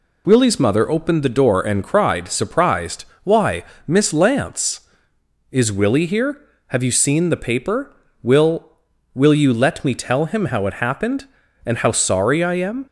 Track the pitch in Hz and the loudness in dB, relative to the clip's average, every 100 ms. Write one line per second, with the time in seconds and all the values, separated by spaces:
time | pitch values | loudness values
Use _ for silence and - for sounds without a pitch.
0 | _ _ 165 226 262 - 120 101 110 160 | _ _ 4 6 4 2 0 2 0 -2
1 | 170 165 139 117 131 92 107 101 - 202 | 0 -2 0 2 2 2 0 -4 0 0
2 | 165 87 90 - 110 - 175 92 85 - | 0 -2 -6 -6 -4 0 0 0 -6 -12
3 | - _ - 220 156 87 - - - 185 | -16 _ 0 2 2 -4 -10 -16 0 0
4 | 214 151 196 269 85 - - - _ _ | 0 2 2 2 -4 -6 -8 -8 _ _
5 | _ _ _ _ _ 131 110 98 101 135 | _ _ _ _ _ -2 -2 0 2 2
6 | 170 208 269 294 _ _ _ - 127 - | 0 -2 -4 -6 _ _ _ -4 -2 0
7 | - 147 175 - - 120 147 240 277 _ | 0 0 0 -2 -2 -4 -2 -6 -6 _
8 | _ _ 113 139 160 165 - _ _ _ | _ _ 2 4 4 0 -10 _ _ _
9 | _ 123 147 147 143 117 139 - 147 120 | _ 2 4 4 2 2 0 0 -6 -6
10 | - 127 160 220 160 113 98 - 123 135 | -4 -2 -2 -4 -2 -2 -4 -4 -6 -4
11 | 226 269 - _ _ _ - 123 120 - | -4 -6 -10 _ _ _ -6 -2 0 -2
12 | - 92 101 156 175 180 185 247 262 | -2 0 0 0 -2 -4 -4 -8 -10